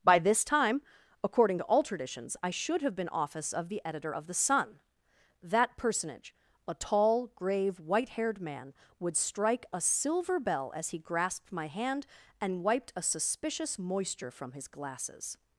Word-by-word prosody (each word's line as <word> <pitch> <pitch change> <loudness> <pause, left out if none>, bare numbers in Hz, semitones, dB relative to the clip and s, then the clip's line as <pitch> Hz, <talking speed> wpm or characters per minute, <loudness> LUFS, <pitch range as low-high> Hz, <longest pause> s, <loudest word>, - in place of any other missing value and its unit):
By 180 -3 +10
this 205 +6 +5
time, 285 -3 +4 0.4
according 215 -8 +4
to 175 - -4
all 295 - +6
traditions, 130 - -6
I 180 - 0
should 315 - -1
have 275 -8 0
been 185 -2 -4
office 150 +1 -3
of 170 0 -4
the 210 - -5
editor 155 -1 -5
of 150 - -7
the 180 - -9
Sun. 275 +9 +4 0.6
That 235 +7 +3
personage, 230 -3 -2 0.3
a - - -5
tall, 225 +3 +3
grave, 195 0 -1
white 205 +10 +1
haired 225 -3 -2
man, 140 -4 -9 0.3
would 175 -3 -1
strike 220 +4 +2
a 180 - -4
silver 355 - +3
bell 135 - -2
as 155 0 -3
he 170 - -7
grasped 175 +4 -2
my 160 -3 -4
hand 260 - -3 0.3
and 185 -3 -2
wiped 235 +5 +1
a 180 - -6
suspicious 300 - 0
moisture 190 -7 -3
from 130 0 -12
his 140 -2 -10
glasses. 135 -3 -7
190 Hz, 170 wpm, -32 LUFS, 165-235 Hz, 0.6 s, By